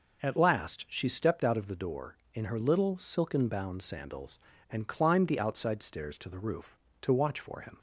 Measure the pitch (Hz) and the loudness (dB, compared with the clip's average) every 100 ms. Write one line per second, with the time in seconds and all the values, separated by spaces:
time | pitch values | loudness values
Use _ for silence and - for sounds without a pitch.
0 | _ _ 139 131 175 127 80 - - - | _ _ -2 4 4 4 -2 -8 -6 -2
1 | 131 - 160 165 123 113 101 90 90 71 | 0 4 4 4 2 2 -2 -6 -6 -6
2 | 65 - _ - 107 113 120 175 196 185 | -10 -16 _ -6 -4 -2 2 4 2 0
3 | - - 165 143 120 104 95 92 - 78 | 0 0 2 2 2 0 -4 -4 -4 -6
4 | 71 69 69 - - - _ 110 107 - | -8 -10 -12 -16 -20 -20 _ -6 -6 2
5 | 160 180 180 151 107 - 117 107 - 82 | 4 6 4 2 0 0 0 2 0 0
6 | 73 - 92 92 107 85 - _ _ _ | -8 -8 -10 -6 -4 -6 -10 _ _ _
7 | - 127 147 - - - - - | 2 4 2 -2 -8 -12 -12 -16